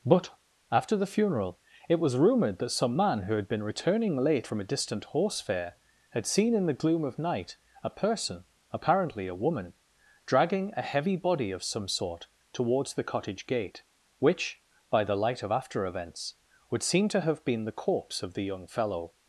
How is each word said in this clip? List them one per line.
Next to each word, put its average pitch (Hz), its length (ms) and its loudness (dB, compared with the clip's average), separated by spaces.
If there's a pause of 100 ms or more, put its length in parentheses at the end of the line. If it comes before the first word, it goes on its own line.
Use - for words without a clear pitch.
But, 175 260 4 (400)
after 131 260 2
the 196 80 0
funeral, 147 540 0 (280)
it 165 120 4
was 139 180 2
rumoured 165 400 4
that 120 140 -2
some 123 260 0
man 160 280 2
who 104 120 0
had 104 140 -2
been 107 140 -2
returning 180 520 0
late 131 320 2
from 110 160 -4
a 98 100 -8
distant 120 340 -4
horse 190 360 -2
fair 87 360 -4 (340)
had 117 160 -4
seen 226 280 2
in 196 120 2
the 151 80 0
gloom 160 300 2
of 131 140 -6
night 151 380 -4 (260)
a 113 80 -4
person, 185 540 -4 (280)
apparently 151 540 0
a 90 80 -6
woman, 98 380 -2 (540)
dragging 190 500 2
a 120 60 -4
heavy 165 340 0
body 165 340 0
of 90 140 -6
some 101 240 -4
sort 87 380 -6 (260)
towards 127 420 0
the 117 100 -4
cottage 104 420 -4
gate, 117 380 -4 (340)
which, - 420 2 (300)
by 107 140 4
the 101 120 0
light 113 260 0
of 101 100 0
after 113 340 -2
events, 87 480 -8 (360)
would 113 120 -2
seem 202 260 2
to 202 120 0
have 156 240 -2
been 113 200 0
the 110 80 -4
corpse - 480 -2
of 90 120 -6
the 104 100 -4
young 95 240 -6
fellow. 95 460 -4 (160)